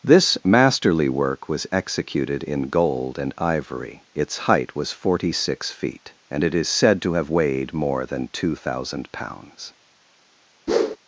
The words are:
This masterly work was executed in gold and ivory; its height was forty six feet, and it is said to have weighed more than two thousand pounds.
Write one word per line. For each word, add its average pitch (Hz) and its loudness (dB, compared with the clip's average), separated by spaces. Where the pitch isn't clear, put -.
This 175 6
masterly 98 4
work 67 -2
was 78 -4
executed 71 -2
in 69 -4
gold 67 0
and 67 -4
ivory; 69 -4
its - -4
height 76 2
was 73 -4
forty 90 0
six - -4
feet, - -8
and 73 -2
it 85 0
is 80 2
said 104 4
to 87 0
have 78 -2
weighed 71 0
more 69 -2
than 64 -6
two 82 -2
thousand 65 -6
pounds. - -14